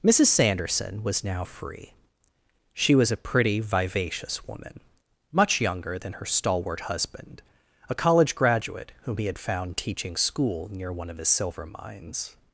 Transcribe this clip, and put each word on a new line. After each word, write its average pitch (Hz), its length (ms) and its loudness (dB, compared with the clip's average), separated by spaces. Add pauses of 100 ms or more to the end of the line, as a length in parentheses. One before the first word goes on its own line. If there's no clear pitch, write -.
Missus 233 280 6
Sanderson 98 720 0
was 104 200 -2
now 92 200 -4
free. - 500 -12 (800)
She - 240 4
was 117 160 6
a 107 60 0
pretty, 110 420 2
vivacious 95 880 -2
woman, - 320 -14 (500)
much 190 300 2
younger 90 380 -2
than 95 160 -8
her - 120 -10
stalwart 90 560 -2
husband, - 600 -8 (480)
a 123 40 -2
college 170 400 6
graduate 113 680 0
whom 107 160 -4
he 107 80 0
had 92 120 -2
found 92 380 -4
teaching 95 400 -6
school 95 560 -2
near 92 200 -6
one 87 180 -8
of 82 80 -10
his 80 100 -4
silver 85 380 -2
mines. - 720 -12 (160)